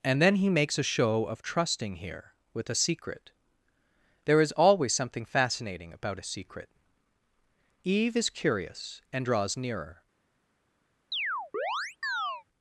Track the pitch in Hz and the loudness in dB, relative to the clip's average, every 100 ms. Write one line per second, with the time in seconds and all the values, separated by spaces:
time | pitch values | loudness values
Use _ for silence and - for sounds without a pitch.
0 | 135 135 175 202 196 165 147 - 139 - | 2 6 6 6 4 4 2 0 -2 2
1 | 117 110 107 113 - - 170 - 107 85 | 2 2 0 -6 -4 -2 -2 -2 -6 -8
2 | 87 80 - _ _ 113 - 113 - 170 | -10 -12 -16 _ _ -10 -4 -2 0 -2
3 | - - - _ _ _ _ _ _ _ | -6 -12 -16 _ _ _ _ _ _ _
4 | _ _ - 151 151 - 175 196 123 - | _ _ 4 4 4 6 6 6 2 0
5 | 123 - 113 139 123 - 113 87 85 - | -2 -6 -2 0 0 -2 -6 -8 -12 -8
6 | 107 95 - - 92 - - _ _ _ | -8 -6 -8 -10 -10 -14 -16 _ _ _
7 | _ _ _ _ _ _ _ _ 185 202 | _ _ _ _ _ _ _ _ 0 2
8 | 233 233 220 - 165 107 76 - - - | 2 0 -2 0 0 0 -4 -12 -16 -16
9 | _ 131 127 113 101 - 123 107 78 82 | _ -6 0 0 0 -4 -6 -6 -10 -16
10 | _ _ _ _ _ _ _ _ _ _ | _ _ _ _ _ _ _ _ _ _
11 | _ - - - 679 440 659 932 1077 - | _ -4 -2 -4 -6 -4 -4 -4 -6 -8
12 | - - 359 - _ _ | -6 -4 -4 -6 _ _